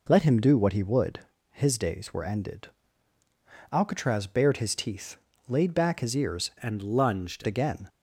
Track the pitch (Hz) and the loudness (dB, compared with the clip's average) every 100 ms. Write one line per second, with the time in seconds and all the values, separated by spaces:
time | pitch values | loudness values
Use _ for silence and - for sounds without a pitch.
0 | - 180 156 117 127 139 101 101 98 123 | 6 4 6 4 6 6 4 0 0 0
1 | - - - _ _ - 143 120 85 - | 0 -6 -20 _ _ -2 -2 0 -4 -6
2 | - 87 82 104 92 101 - _ _ _ | -8 -8 -4 -6 -6 -12 -18 _ _ _
3 | _ _ _ _ _ - - 151 208 - | _ _ _ _ _ -20 -4 -2 0 -2
4 | 131 107 98 123 143 131 107 - - 92 | -2 -2 0 2 2 2 -4 -4 -6 -10
5 | - - _ _ - 127 180 165 170 165 | -14 -18 _ _ -4 0 0 2 0 0
6 | 120 127 117 87 - _ 120 107 101 120 | -2 -2 -2 -4 -8 _ -6 -6 -2 2
7 | 131 98 90 - 110 101 147 - 95 _ | 2 0 -6 -6 -4 -2 -2 -4 -12 _